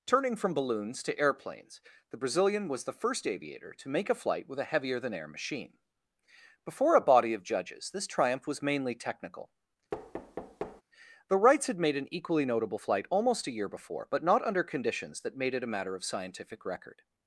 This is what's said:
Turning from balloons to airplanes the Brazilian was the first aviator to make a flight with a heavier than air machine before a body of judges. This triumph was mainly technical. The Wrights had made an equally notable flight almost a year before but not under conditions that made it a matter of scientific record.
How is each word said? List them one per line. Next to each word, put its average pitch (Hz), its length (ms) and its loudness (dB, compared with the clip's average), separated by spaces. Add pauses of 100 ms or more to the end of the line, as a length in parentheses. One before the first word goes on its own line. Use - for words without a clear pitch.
Turning 254 300 2
from 190 180 0
balloons 123 500 -2
to - 160 -4
airplanes - 600 -2 (300)
the - 80 -12
Brazilian 185 500 2
was 135 180 -4
the 131 80 -4
first - 340 -2
aviator 85 460 -6
to - 160 -14
make 160 200 -2
a 240 60 2
flight 87 320 -2
with 135 120 -8
a 139 60 -4
heavier 131 340 0
than 117 140 -4
air 78 140 -8
machine 78 500 -10 (880)
before 294 300 2
a 247 60 10
body 123 320 8
of 101 100 -4
judges. - 480 -4
This 202 160 -6
triumph 131 400 0
was 147 140 -4
mainly 139 340 0
technical. - 560 -10 (1800)
The 196 100 4
Wrights 254 300 6
had 196 120 -4
made 151 160 2
an 139 180 -6
equally 165 320 0
notable 110 320 0
flight 104 340 0
almost 226 380 2
a 143 40 -4
year 104 180 -4
before - 400 -8
but 143 140 0
not 185 220 4
under 185 180 0
conditions 113 580 -4
that 113 160 -8
made 131 160 -2
it 123 100 -2
a 117 100 -4
matter 95 220 -4
of 90 100 -10
scientific 95 600 -8
record. - 380 -8 (240)